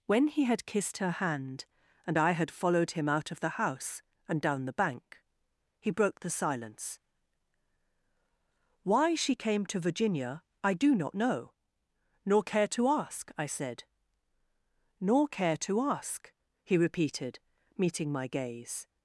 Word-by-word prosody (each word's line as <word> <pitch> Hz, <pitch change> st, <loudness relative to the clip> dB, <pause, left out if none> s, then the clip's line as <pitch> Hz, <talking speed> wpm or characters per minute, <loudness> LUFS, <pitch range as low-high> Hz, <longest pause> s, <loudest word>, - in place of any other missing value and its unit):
When 235 Hz, +9 st, +5 dB
he 300 Hz, -1 st, +1 dB
had 240 Hz, -4 st, +1 dB
kissed 205 Hz, -4 st, -1 dB
her 185 Hz, -3 st, -2 dB
hand, 135 Hz, -6 st, -3 dB, 0.4 s
and 165 Hz, -2 st, +1 dB
I 160 Hz, +2 st, +6 dB
had 165 Hz, -4 st, -1 dB
followed 175 Hz, -2 st, +2 dB
him 155 Hz, -4 st, -1 dB
out 155 Hz, +3 st, 0 dB
of 165 Hz, -, -9 dB
the 160 Hz, 0 st, -2 dB
house 135 Hz, -, -2 dB, 0.3 s
and 165 Hz, -3 st, 0 dB
down 140 Hz, -4 st, 0 dB
the 130 Hz, -, -8 dB
bank, 175 Hz, -12 st, -2 dB, 0.6 s
he 215 Hz, -, -1 dB
broke 200 Hz, -2 st, +2 dB
the 175 Hz, -, -6 dB
silence. 120 Hz, -9 st, -3 dB, 1.8 s
"Why 310 Hz, -, +5 dB
she 275 Hz, -4 st, +2 dB
came 210 Hz, -3 st, 0 dB
to 200 Hz, -3 st, -2 dB
Virginia 165 Hz, -, -1 dB, 0.2 s
I 200 Hz, -1 st, +4 dB
do 285 Hz, +8 st, +5 dB
not 195 Hz, -, -3 dB
know" 230 Hz, +6 st, -1 dB, 0.7 s
"Nor 205 Hz, +2 st, +5 dB
care 210 Hz, 0 st, +2 dB
to 240 Hz, +1 st, +3 dB
ask," 295 Hz, +2 st, -1 dB
I -, -, -1 dB
said. -, -, -6 dB, 1.1 s
"Nor 245 Hz, +10 st, +4 dB
care 175 Hz, -, 0 dB
to 200 Hz, +4 st, +1 dB
ask," 285 Hz, +3 st, -3 dB, 0.3 s
he 185 Hz, -, +3 dB
repeated, 155 Hz, -7 st, 0 dB, 0.4 s
meeting 170 Hz, -6 st, 0 dB
my 130 Hz, -2 st, -3 dB
gaze. 120 Hz, -4 st, -6 dB
175 Hz, 150 wpm, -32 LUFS, 150-215 Hz, 1.8 s, I